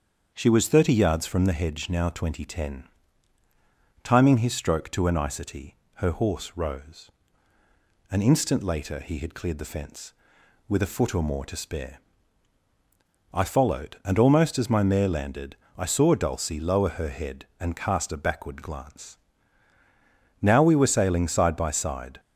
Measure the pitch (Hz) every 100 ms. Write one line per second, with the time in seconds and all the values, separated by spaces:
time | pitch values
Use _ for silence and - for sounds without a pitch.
0 | _ _ _ - 120 113 - 151 156 113
1 | 90 82 - 90 95 80 85 76 - 87
2 | 85 - 85 76 73 - 73 67 - _
3 | _ _ _ _ _ _ _ _ _ _
4 | - 123 135 127 120 - - 80 - -
5 | 87 82 73 - 85 73 71 _ _ -
6 | 92 80 110 82 - - 78 67 73 78
7 | - _ _ _ _ _ _ _ _ _
8 | _ 98 104 156 - 135 95 80 - 76
9 | - 78 80 - 90 78 78 78 71 -
10 | - _ _ _ _ _ _ 101 98 -
11 | 123 90 78 69 67 - - 78 67 67
12 | _ _ _ _ _ _ _ _ _ _
13 | _ _ _ - 90 135 123 67 - -
14 | - 95 127 151 160 - 110 107 98 98
15 | 98 80 69 69 69 - _ - 90 -
16 | 156 127 78 71 - 76 82 98 95 -
17 | 78 67 71 65 - _ 87 - - 92
18 | - 76 85 78 71 69 73 71 69 -
19 | - - _ _ _ _ _ _ _ _
20 | _ _ _ _ 101 120 160 156 131 -
21 | 95 87 87 - 85 80 80 - 82 65
22 | 64 65 _